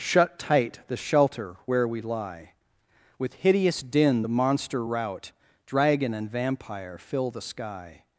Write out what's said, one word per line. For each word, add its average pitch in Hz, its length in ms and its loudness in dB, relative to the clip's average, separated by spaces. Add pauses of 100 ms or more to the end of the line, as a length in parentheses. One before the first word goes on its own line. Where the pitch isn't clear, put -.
Shut - 380 2
tight 131 480 0
the 123 100 -4
shelter 120 680 2
where 123 220 2
we 117 140 -6
lie! 104 520 -8 (640)
With 127 160 -4
hideous 190 480 2
din 135 400 4
the 113 80 -2
monster 127 560 0
rout, 117 480 -6 (360)
Dragon 139 460 2
and 107 160 -6
vampire, 107 680 -6
fill 131 320 -6
the 117 100 -12
sky 92 640 -12 (140)